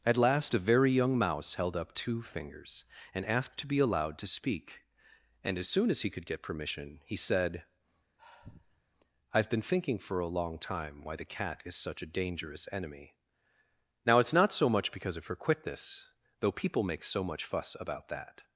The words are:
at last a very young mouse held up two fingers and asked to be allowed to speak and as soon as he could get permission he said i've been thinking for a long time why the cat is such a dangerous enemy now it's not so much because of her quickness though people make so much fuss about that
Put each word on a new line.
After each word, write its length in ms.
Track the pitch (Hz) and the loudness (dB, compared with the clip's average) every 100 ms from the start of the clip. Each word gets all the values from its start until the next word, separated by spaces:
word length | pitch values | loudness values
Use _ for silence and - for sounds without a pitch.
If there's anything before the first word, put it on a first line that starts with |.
at 140 | 117 120 | 2 4
last 380 | 120 143 - | 4 4 0
a 40 | 110 | 0
very 320 | 92 120 135 | 4 6 6
young 260 | 131 127 127 | 4 4 2
mouse 380 | 92 76 - | 2 0 -4
held 220 | - 90 87 | -2 -2 -2
up 160 | 82 | -4
two 280 | - - 117 | -6 -4 -4
fingers 640 | 113 - 73 76 - - - - - | -6 -10 -10 -12 -14 -16 -16 -20 -8
and 100 | 95 | -6
asked 340 | 98 117 127 - | 0 -2 -2 -8
to 80 | 139 | -2
be 100 | 143 | 2
allowed 400 | 131 87 78 76 | 2 2 0 -4
to 80 | 101 | -6
speak 560 | - 143 95 - - _ _ - - _ _ | -4 -2 -4 -6 -20 _ _ -20 -20 _ _
and 160 | 98 92 | -4 0
as 100 | 92 | 2
soon 220 | 180 233 | 2 2
as 100 | 156 | 2
he 80 | 98 | 0
could 160 | - | -6
get 160 | 82 82 | -6 -8
permission 600 | - 80 73 - 71 73 | -6 -6 -4 -6 -10 -14
he 100 | - | -8
said 500 | 101 - 98 87 85 - _ _ _ _ _ - - - - _ _ _ _ _ _ _ | -2 2 2 2 -2 -12 _ _ _ _ _ -20 -20 -20 -20 _ _ _ _ _ _ _
i've 180 | 110 107 | 2 4
been 120 | 113 | 0
thinking 380 | - 185 160 107 | 2 0 0 -4
for 200 | - 92 | -2 -2
a 80 | 87 | 0
long 320 | 87 85 80 | 0 -2 -4
time 420 | - 92 76 73 | -4 -4 -6 -10
why 140 | 76 80 | -10 -8
the 160 | 80 | -8
cat 300 | - 95 76 | -6 -6 -6
is 120 | 90 - | -8 -4
such 260 | 90 78 | -4 -6
a 100 | 80 | -6
dangerous 560 | 95 92 85 80 76 - | -2 -2 -4 -8 -10 -6
enemy 420 | 98 82 71 71 _ _ _ _ _ _ _ _ _ - | -6 -6 -10 -18 _ _ _ _ _ _ _ _ _ 6
now 140 | 120 | 8
it's 140 | 120 | 8
not 180 | 165 208 | 6 6
so 160 | - 139 | 4 4
much 240 | 107 - | 4 2
because 240 | 92 98 82 | -4 -6 -6
of 120 | - | -6
her 80 | 92 | -4
quickness 720 | - 151 - 71 - - - _ _ _ | 0 0 -2 -8 -8 -10 -14 _ _ _
though 100 | 104 | 0
people 320 | - 180 127 | 0 0 0
make 200 | 98 76 | 0 -2
so 200 | - 101 | -2 -2
much 220 | 92 76 - | -2 -4 -4
fuss 320 | 87 - - | -4 -4 -6
about 300 | 73 69 - | -6 -8 -6
that 340 | 69 67 - _ | -8 -8 -18 _